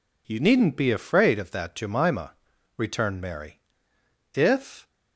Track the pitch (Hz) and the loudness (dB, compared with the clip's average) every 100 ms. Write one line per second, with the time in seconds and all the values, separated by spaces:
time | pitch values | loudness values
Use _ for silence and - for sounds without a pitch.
0 | _ _ - 110 170 254 196 139 131 104 | _ _ -10 0 2 4 2 2 0 0
1 | - 175 214 104 92 95 85 - 104 113 | 2 4 4 2 -4 -8 -8 -8 -4 0
2 | 170 101 78 _ _ _ _ - 110 - | 0 -2 -8 _ _ _ _ -6 -6 -2
3 | 107 95 90 78 76 _ _ _ _ _ | -2 -2 -8 -10 -12 _ _ _ _ _
4 | _ _ _ - 170 262 - - _ _ | _ _ _ 0 2 2 -4 -20 _ _
5 | _ | _